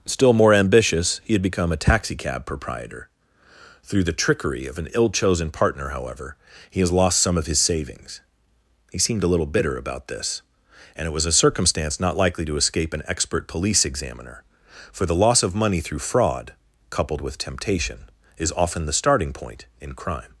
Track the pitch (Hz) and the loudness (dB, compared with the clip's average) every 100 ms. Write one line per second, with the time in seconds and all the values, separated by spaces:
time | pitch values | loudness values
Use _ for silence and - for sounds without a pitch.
0 | - - 131 113 110 101 98 117 107 82 | -8 4 6 8 8 8 8 6 6 0
1 | 87 - - 107 95 95 85 78 - 113 | -2 -4 0 0 0 -2 -2 2 2 2
2 | - 78 - 64 - 71 - 60 58 57 | 0 -8 -8 -8 -10 -10 -10 -10 -12 -16
3 | - _ _ _ _ - - _ - 101 | -20 _ _ _ _ -20 -20 _ -2 0
4 | 87 80 - 151 - 64 65 73 80 - | 0 0 0 0 -2 -6 -8 -10 -6 0
5 | 113 - 101 87 80 - 101 67 67 67 | 2 2 2 2 -2 0 0 0 -8 -8
6 | 62 62 69 - _ - - 92 87 90 | -10 -10 -14 -16 _ -20 -8 0 2 4
7 | 92 - 98 85 76 73 - 82 65 50 | 4 4 2 0 0 0 2 0 -4 -12
8 | - - _ _ _ _ _ _ _ 98 | -20 -20 _ _ _ _ _ _ _ -4
9 | - 113 87 87 73 110 78 64 67 65 | -2 0 2 2 2 0 -2 -4 -8 -10
10 | - 58 - - _ _ _ - - - | -12 -8 -8 -8 _ _ _ -20 -20 -8
11 | 80 78 80 78 147 - 90 - 78 - | -6 -2 2 4 4 4 0 0 -4 -2
12 | 92 80 95 - 78 73 - 90 80 78 | -2 2 0 0 -4 -2 0 0 -4 -6
13 | - - - 82 - 85 101 101 73 65 | -6 -6 -2 -4 -4 -4 0 2 0 -4
14 | 65 60 62 62 _ _ _ - - - | -10 -12 -18 -20 _ _ _ -20 -20 -4
15 | 90 85 110 120 104 98 107 90 - 73 | 0 4 4 4 2 0 0 0 -4 -8
16 | - 127 95 64 60 _ _ _ _ - | -2 2 2 -2 -10 _ _ _ _ -6
17 | 80 78 67 - - 65 - 95 - - | -4 -4 -8 -8 -10 -8 -4 -2 -4 -10
18 | - _ _ - 82 - 87 87 76 - | -20 _ _ -6 -4 0 -2 -2 -4 0
19 | 143 139 73 67 64 - - _ 73 69 | 2 2 0 -6 -12 -14 -20 _ -14 -10
20 | - 69 - _ | -8 -8 -10 _